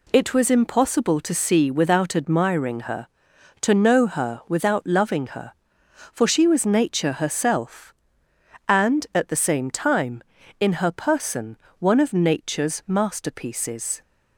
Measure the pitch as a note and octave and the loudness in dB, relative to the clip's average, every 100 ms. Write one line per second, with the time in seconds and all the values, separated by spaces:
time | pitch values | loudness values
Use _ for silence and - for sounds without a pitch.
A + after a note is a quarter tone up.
0 | _ B3+ B3+ B3+ B3 B3 A#3 C4 C4 - | _ 2 4 0 2 2 2 0 0 0
1 | A#3+ D3+ - F3 - F3 C#3+ C3+ E3 F3+ | 0 -2 -2 -6 2 2 2 2 2 2
2 | F#3 E3+ D3 E3 F#3 E3+ B2+ A#2 G#2+ A#2 | 2 -2 0 0 2 0 -4 -6 -8 -10
3 | A#2 _ _ _ - _ - G3+ G#3+ B3+ | -10 _ _ _ -20 _ 2 4 4 4
4 | A#3 D#3+ A#2+ A#2 - E3+ G#3 G#3 - F3 | 2 -2 -4 -6 -4 -2 0 -2 0 0
5 | G#3+ D#3+ C3 - A#2+ _ _ _ _ - | 0 -2 -6 -10 -16 _ _ _ _ -20
6 | - - A3+ - E4+ D#4 G#3 G#3 A#3 - | -20 -2 0 4 4 4 2 2 0 -2
7 | D3 C3 D3+ - A#3+ F3 A#2 - - _ | -4 -2 -4 -2 0 -2 -4 -14 -20 _
8 | _ _ _ _ _ - - G3 G#3 D4 | _ _ _ _ _ -8 2 2 4 0
9 | - F3+ - D#3 - C#3+ C3 - D4 B3+ | 0 -4 -2 -2 0 0 -2 -2 0 0
10 | B2+ A#2+ _ _ - _ G3+ E3+ F3 - | -2 -8 _ _ -20 _ 0 2 -2 -2
11 | - G#3+ - B2+ A2 A2+ _ _ F3+ B3 | -2 -2 -2 -8 -8 -14 _ _ 2 2
12 | D4 F3+ E3+ D#3+ - - D3+ - - F#3+ | 2 2 2 0 -4 -4 -4 -4 -4 -2
13 | G#3 - D3+ - A#2+ A2+ - A2+ - - | -2 -4 -10 -10 -10 -8 -8 -8 -8 -10
14 | _ _ _ | _ _ _